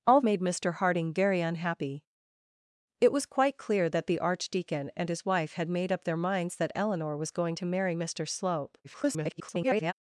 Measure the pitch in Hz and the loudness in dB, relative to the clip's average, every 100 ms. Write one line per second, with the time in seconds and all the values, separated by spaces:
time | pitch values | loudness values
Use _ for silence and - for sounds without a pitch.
0 | - 269 233 202 180 175 180 165 185 175 | 8 6 6 2 0 0 -2 0 2 2
1 | 165 160 196 185 165 165 170 165 143 143 | 0 0 2 2 0 -2 -4 -4 -6 -6
2 | _ _ _ _ _ _ _ _ _ _ | _ _ _ _ _ _ _ _ _ _
3 | 233 277 - - 269 - - 202 170 165 | 4 4 -2 2 2 0 0 2 2 0
4 | 160 175 170 180 - 185 - 147 139 - | 0 0 0 -2 -2 -4 -2 -4 -4 -4
5 | 175 165 196 185 156 - 165 175 180 180 | -4 -2 0 0 0 -4 -2 0 0 -2
6 | - 165 180 196 175 - 165 - 208 180 | 0 -2 0 0 -2 -2 -4 0 -2 -2
7 | 156 147 156 - 170 170 175 185 190 170 | -2 -4 -4 -2 -2 -2 -2 0 0 -2
8 | 165 - 156 - 185 165 139 _ 139 - | -4 -4 -6 -2 -2 -2 -4 _ -20 -2
9 | 285 160 156 - - 175 214 214 160 - | -2 0 -4 -6 -6 -2 0 2 0 -4